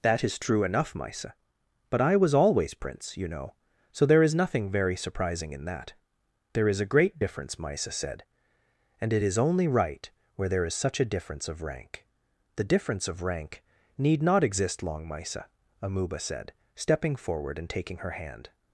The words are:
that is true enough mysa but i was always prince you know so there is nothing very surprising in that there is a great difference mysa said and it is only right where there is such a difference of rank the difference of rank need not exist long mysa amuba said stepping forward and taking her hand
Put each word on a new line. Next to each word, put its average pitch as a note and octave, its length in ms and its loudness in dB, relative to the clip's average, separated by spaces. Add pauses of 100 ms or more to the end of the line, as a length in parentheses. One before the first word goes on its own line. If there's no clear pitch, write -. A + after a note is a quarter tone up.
that A#2 220 2
is - 160 -2
true G#2+ 240 2
enough G2+ 320 -2
mysa - 400 -10 (560)
but A#2+ 100 2
i E3 160 4
was F3+ 160 6
always C#3+ 400 6
prince - 440 -10
you F#2 100 -4
know D#2 260 -8 (380)
so - 140 4
there D#3 180 8
is D3+ 100 4
nothing C#3 380 0
very F#2+ 240 2
surprising E2+ 560 -6
in C#2 140 -10
that E2+ 280 -10 (600)
there A2 140 4
is G2 120 2
a G2+ 120 -2
great D#3+ 300 2
difference D2 400 -6
mysa D2 320 -8
said - 320 -8 (760)
and A2+ 120 0
it G#2+ 120 2
is G2+ 160 2
only F3 280 2
right F#2+ 440 0 (240)
where F#2+ 140 -2
there F#2 180 2
is E2 80 -4
such - 260 -2
a A#2 100 0
difference E2 380 -6
of E2 140 -8
rank - 440 -12 (500)
the G#2+ 80 -2
difference G#2 440 0
of F2+ 140 -6
rank E2+ 420 -6 (320)
need D3 240 2
not F3 220 4
exist G2 400 0
long D#2+ 240 -6
mysa D#2 400 -10 (340)
amuba F#2 380 -2
said - 320 -8 (240)
stepping D#3 400 0
forward D2+ 420 -4
and E2 120 -8
taking F2+ 300 -6
her F2+ 120 -6
hand B1+ 380 -12 (240)